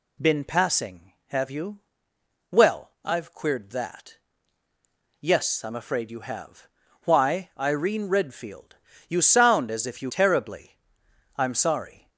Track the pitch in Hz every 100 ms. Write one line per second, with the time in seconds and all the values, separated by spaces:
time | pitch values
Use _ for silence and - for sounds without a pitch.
0 | _ _ 147 151 139 165 185 - 107 90
1 | 90 _ _ 135 131 143 190 202 _ _
2 | _ _ _ _ _ 196 196 101 - _
3 | - 170 151 - 156 131 98 123 107 -
4 | - - _ _ _ _ _ _ _ _
5 | _ _ 151 180 - - 113 117 - 131
6 | 110 113 104 107 80 - _ _ _ _
7 | - 156 135 180 180 - 139 147 180 214
8 | 202 196 151 - 110 85 _ _ _ -
9 | _ 170 - 247 240 196 117 110 123 -
10 | 131 - 190 160 110 95 - _ _ _
11 | _ _ _ - 131 120 165 143 87 -
12 | _